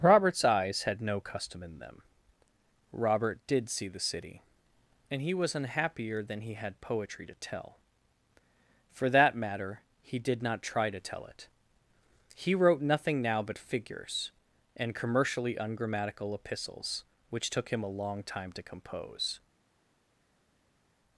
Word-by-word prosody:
Robert's 185 -1 +9
eyes 95 +1 +5
had - - 0
no 105 -3 -1
custom 90 -2 -7
in 85 -3 -13
them; - - -16 0.9
Robert 110 -1 +2
did 130 -6 +2
see 100 -5 -2
the 95 +1 -13
City, - - -2 0.7
and 140 -1 -2
he 175 +5 0
was 170 -4 +1
unhappier 130 -6 -1
than 105 0 -7
he 110 0 -8
had 105 -2 -8
poetry 110 -5 -5
to - - -15
tell; - - -10 1.1
for 130 0 0
that 140 -1 +9
matter, 100 -2 -5 0.2
he 130 -2 -5
did 125 0 0
not 115 -2 -1
try 110 -2 +1
to 95 -3 -9
tell - - -8
it. - - -17 0.8
He 180 - +1
wrote 175 -5 +7
nothing 150 0 +3
now 110 -3 +2
but 110 +1 -7
figures, - - -4 0.4
and 115 -3 -3
commercially 125 0 +2
ungrammatical 105 -2 -3
epistles 100 - -5 0.2
which 115 -1 -2
took 125 - -1
him 115 -4 -1
a 95 0 -5
long 100 0 -4
time 95 -3 -7
to - - -9
compose. - - -5
115 Hz, 140 wpm, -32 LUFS, 105-135 Hz, 1.1 s, Robert's